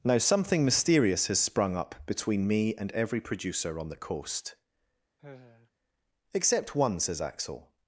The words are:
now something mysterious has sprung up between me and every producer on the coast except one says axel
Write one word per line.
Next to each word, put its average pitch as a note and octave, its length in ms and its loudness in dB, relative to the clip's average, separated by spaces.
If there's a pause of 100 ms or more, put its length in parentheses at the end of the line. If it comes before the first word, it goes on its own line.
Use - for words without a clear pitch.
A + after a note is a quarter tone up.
now B2 140 4
something F#3 480 4
mysterious B2 600 4
has G2 120 0
sprung F#2+ 360 0
up F2 180 -4 (140)
between G2+ 400 0
me G#2+ 260 2
and G2+ 180 -6
every A2+ 300 -2
producer F2+ 560 -6
on D#2+ 120 -8
the D#2 120 -12
coast - 540 -8 (1800)
except G#3+ 400 0
one A#2+ 260 2
says D#2+ 220 -4
axel - 520 -10 (140)